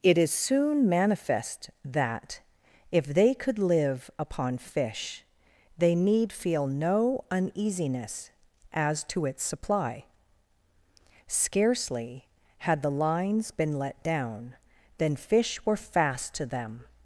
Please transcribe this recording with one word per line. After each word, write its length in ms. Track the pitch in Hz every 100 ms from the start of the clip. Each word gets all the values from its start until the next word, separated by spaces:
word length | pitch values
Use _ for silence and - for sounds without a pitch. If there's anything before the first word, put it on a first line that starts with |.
It 140 | 185 170
is 140 | 160
soon 580 | - - 269 294 294 226
manifest 800 | 175 202 202 - 113 - - - _
that, 560 | 139 139 120 113 - - _ _ _ _ -
if 140 | 175
they 300 | 139 147 226
could 240 | 262 - 214
live 500 | 190 165 143 127 - -
upon 400 | 151 - 127 123
fish, 680 | - - 120 104 - - _ _ _ _ _ -
they 160 | 170
need 400 | 170 190 220 220
feel 320 | - 180 160
no 580 | 139 139 160 202 233 269 -
uneasiness 1000 | 185 185 - 214 185 147 127 220 - - _ _ _ -
as 300 | 160 151 151
to 200 | - 185
its 180 | 143 -
supply. 640 | - - - 208 131 113 - _ _ _ _ _ _ _ _ _ _ _ -
Scarcely 1000 | - - 196 220 247 - 123 117 131 _ _ _ _
had 220 | - 156
the 100 | 143
lines 600 | 143 156 170 190 214 220
been 260 | - 156 143
let 240 | 139 -
down 520 | 165 160 120 107 120 - _ _ _ -
than 180 | 160
fish 500 | 143 - 220 226 -
were 120 | - 214
fast 560 | - 175 151 127 -
to 100 | -
them. 400 | 131 127 113 117 120 _